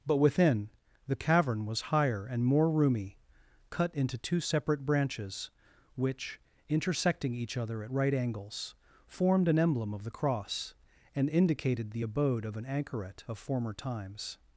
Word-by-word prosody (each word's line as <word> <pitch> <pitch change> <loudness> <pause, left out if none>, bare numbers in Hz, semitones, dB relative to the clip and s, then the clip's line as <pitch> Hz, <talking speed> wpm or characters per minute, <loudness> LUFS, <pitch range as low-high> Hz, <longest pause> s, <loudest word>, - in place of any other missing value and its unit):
But 150 0 +3
within, 145 - +5 0.4
the 135 - 0
cavern 135 -10 +3
was 110 +1 -2
higher 135 -10 +1
and 120 0 -1
more 150 +5 +5
roomy, 125 -11 +2 0.5
cut 175 0 -1
into 130 -4 -1
two 175 +9 -1
separate 150 -3 0
branches, 135 -9 -1 0.5
which, 130 -1 -3 0.3
intersecting 155 -3 +1
each 120 +1 -5
other 115 -2 -4
at 110 - -11
right 135 +1 +2
angles, 115 -5 -4 0.3
formed 185 -1 +3
an 160 -1 +5
emblem 120 -11 +2
of 105 0 -9
the 115 - -7
cross, 125 -9 -2 0.4
and 140 +1 +2
indicated 135 -10 +2
the 115 0 -4
abode 115 0 0
of 110 0 -7
an 110 +2 -7
anchoret 130 -8 -5
of 115 -2 -7
former 120 -4 -3
times. 105 -5 -7
130 Hz, 150 wpm, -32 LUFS, 110-150 Hz, 0.5 s, within